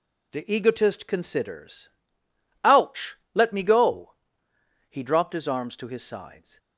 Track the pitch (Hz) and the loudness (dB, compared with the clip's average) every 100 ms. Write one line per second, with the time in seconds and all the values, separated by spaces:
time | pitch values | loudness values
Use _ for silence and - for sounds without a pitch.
0 | _ _ _ 143 190 214 208 220 208 - | _ _ _ -12 -4 2 2 4 0 0
1 | - 185 175 143 101 78 76 - - _ | -6 -6 -4 -4 -4 -10 -16 -18 -18 _
2 | _ _ _ _ _ _ 220 269 170 - | _ _ _ _ _ _ 6 6 4 -6
3 | - - _ 196 226 196 185 220 220 92 | -10 -10 _ 0 0 0 2 4 4 0
4 | 87 _ _ _ _ _ _ _ _ 135 | -14 _ _ _ _ _ _ _ _ -12
5 | 123 156 175 170 143 127 123 - 120 123 | 0 0 0 -6 -4 -6 -6 -10 -10 -8
6 | - 104 90 67 - - _ | -8 -8 -14 -20 -20 -20 _